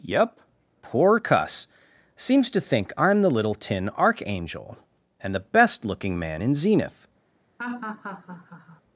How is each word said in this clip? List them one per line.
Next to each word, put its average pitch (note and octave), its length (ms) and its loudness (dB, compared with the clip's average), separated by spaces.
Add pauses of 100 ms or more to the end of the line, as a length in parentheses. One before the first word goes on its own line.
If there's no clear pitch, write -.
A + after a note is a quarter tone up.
"Yep. C#3+ 380 -2 (420)
Poor G3 380 2
cuss! - 480 0 (480)
Seems C4 360 2
to F#3+ 100 2
think A2 360 -2
I'm G3+ 240 4
the F#3+ 80 4
little G#2+ 260 2
tin G2 340 -4
archangel, G#2+ 880 -4 (420)
and G2 160 -6
the G2 40 -2
best - 460 2
looking F#2+ 340 -4
man D#2+ 240 -6
in B2 140 0
Zenith." E3+ 540 0 (1900)